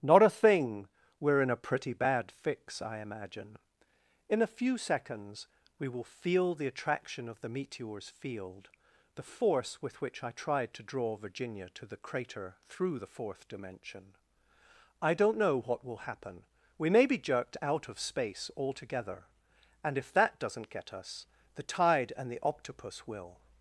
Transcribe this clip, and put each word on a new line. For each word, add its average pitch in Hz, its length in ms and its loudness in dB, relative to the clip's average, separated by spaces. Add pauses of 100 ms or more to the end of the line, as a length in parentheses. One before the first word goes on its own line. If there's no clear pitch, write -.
"Not 165 200 10
a 208 80 8
thing! 131 560 4 (320)
We're 143 220 4
in 131 100 4
a 117 60 2
pretty - 360 -2
bad 127 380 0
fix, - 500 -6
I 113 160 -8
imagine. 107 600 -12 (720)
In 220 120 2
a - 140 0
few 254 220 0
seconds 107 720 -4 (300)
we 139 100 -4
will 123 160 -6
feel 180 520 0
the 147 100 -4
attraction - 640 -2
of 113 120 -12
the 120 80 -8
meteor's 113 600 -8
field 98 600 -10 (460)
the 131 80 -12
force - 580 0
with - 200 -8
which - 220 -6
I 120 80 -6
tried 135 420 -2
to - 100 -16
draw 113 340 -4
Virginia 104 580 -8
to - 100 -14
the 101 120 -12
crater 107 580 -8 (100)
through 185 320 -4
the 101 120 -8
fourth - 420 -10
dimension. 98 640 -14 (880)
I 165 120 2
don't 208 240 4
know 165 220 4
what 120 240 -2
will 120 240 -10
happen; 95 380 -12 (320)
we 160 140 0
may 240 160 8
be 262 100 2
jerked 127 460 0
out 147 260 -2
of 110 100 -12
space - 560 -4
altogether. 123 680 -4 (580)
And 143 140 0
if - 160 -4
that 214 240 6
doesn't 113 320 -6
get - 240 -10
us, - 320 -12 (300)
the 139 80 -10
tide 165 520 2
and 127 160 -8
the 120 120 -6
octopus - 640 -6
will!" 90 340 -12 (200)